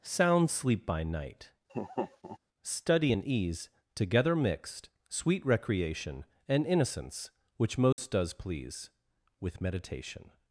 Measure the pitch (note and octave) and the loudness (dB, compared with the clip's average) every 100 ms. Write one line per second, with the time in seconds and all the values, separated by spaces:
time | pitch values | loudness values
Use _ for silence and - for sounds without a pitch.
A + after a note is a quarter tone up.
0 | - - F3 F3 E3 - C3 A2 - D#2+ | -6 2 4 6 4 2 2 2 0 -2
1 | D#2+ D#2+ C#2 - - _ _ A#2 G2+ - | -2 -4 -6 -12 -20 _ _ -8 -6 -6
2 | G2+ _ - - _ _ - - - E3 | -6 _ -18 -18 _ _ -10 -6 2 4
3 | D3+ G#2 C3+ B2 F2 E2 - _ _ - | 4 2 2 0 0 -4 -10 _ _ -4
4 | G2 A2 C#3+ E3+ A#2+ D2+ - - - _ | 2 4 4 2 2 0 -8 -16 -20 _
5 | _ - D#3+ F#3+ C3+ A2+ - G2 E2 D#2 | _ -4 0 0 2 2 2 0 0 -4
6 | D#2 C#2 - _ - C#3 D#3 F3+ B2+ - | -8 -10 -14 _ -2 0 2 2 2 -2
7 | B1+ - - _ _ _ A2+ - B2+ - | -10 -12 -14 _ _ _ -2 4 2 2
8 | - G2+ F2 - F#2 D#2 A#1+ - - _ | 0 -2 -2 -4 -8 -8 -8 -14 -16 _
9 | _ _ _ _ F#2 - F#2 F2+ - C2+ | _ _ _ _ -8 -4 -4 -4 -8 -12
10 | - - - _ _ | -10 -14 -18 _ _